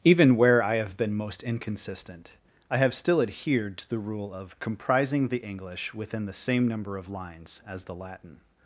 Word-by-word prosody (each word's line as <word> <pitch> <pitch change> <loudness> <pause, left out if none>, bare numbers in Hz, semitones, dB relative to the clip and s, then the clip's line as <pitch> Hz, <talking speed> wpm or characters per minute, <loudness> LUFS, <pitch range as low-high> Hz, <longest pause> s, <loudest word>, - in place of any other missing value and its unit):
Even 170 -7 +9
where 120 0 +7
I 110 +3 +1
have 100 -4 -4
been 110 -3 -1
most 105 -2 -5
inconsistent, 100 -7 -6 0.4
I - - +2
have 130 -1 +4
still 175 -2 +3
adhered 110 - -1
to - - -11
the 115 - -3
rule 105 -1 -7
of 95 -2 -13
comprising 130 +5 +1
the 120 -2 -4
English 95 -2 -8
within 110 0 -6
the 95 - -8
same 125 +3 +2
number 105 -3 -5
of 95 -1 -12
lines 90 -5 -9
as 95 -2 -9
the 95 - -11
Latin. 95 +1 -14
105 Hz, 185 wpm, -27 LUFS, 95-120 Hz, 0.4 s, Even